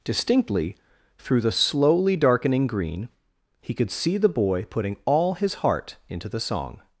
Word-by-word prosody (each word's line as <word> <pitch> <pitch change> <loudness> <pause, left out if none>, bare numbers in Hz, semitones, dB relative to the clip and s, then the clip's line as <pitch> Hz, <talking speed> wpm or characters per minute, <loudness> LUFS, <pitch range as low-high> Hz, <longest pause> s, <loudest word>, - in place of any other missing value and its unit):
Distinctly, 250 0 0 0.4
through 125 -3 0
the 115 0 +1
slowly 165 +11 +3
darkening 130 -2 +3
green, 100 -2 -5 0.5
he - - -7
could - - -2
see 175 +5 -1
the 210 +1 +4
boy 95 - -1
putting 100 -3 -5
all 165 +7 +2
his 200 +1 -2
heart - - -2
into 90 +4 -9
the 115 - -6
song. 70 - -5
130 Hz, 155 wpm, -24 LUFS, -, 0.5 s, the